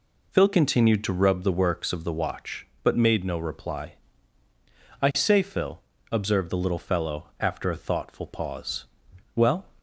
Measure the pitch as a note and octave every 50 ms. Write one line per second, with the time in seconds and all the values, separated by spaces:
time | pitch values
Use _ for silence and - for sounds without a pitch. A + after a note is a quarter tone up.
0 | _ _ _ _ _ _ _ F#3+ G3 G3+ - F3+ D3+ - - B2 A#2 A2+ A2 G2+
1 | G#2+ - F#2 F2+ G2 G2 F#2 F2+ F#2 G2+ F2 F2+ F#2 F2+ E2+ - - - - E2+
2 | E2 E2+ D#2+ D#2+ D#2+ C#2+ - - _ - - - - _ _ _ _ B2 A#2 A#2+
3 | A#2 A#2 A2+ G#2 F#2+ F#2 F2 E2 E2 D#2+ D2+ - - F2 D2+ C#2+ D2 D#2+ - _
4 | _ _ _ _ _ _ _ _ _ _ _ _ _ _ _ _ - - - _
5 | - C#3+ - - - - G#3 G3+ - - - F2+ D#2 C#2+ D#2 - _ _ _ _
6 | _ _ A#2 A2 F#2+ G2+ G#2 G2 F2+ E2+ F#2 F2+ F2+ F#2 F2 E2 - - F#2 F2
7 | E2 D#2 D2+ D2 - _ _ _ A2 F#2+ - - - F#2 E2+ D#2 - - F2+ E2
8 | - - - - F2 - - - E2 D2 C#2+ C2+ - - - - - _ _ _
9 | _ - - - _ _ _ A#2 A#2 A#2+ D3+ F#3+ - - _ _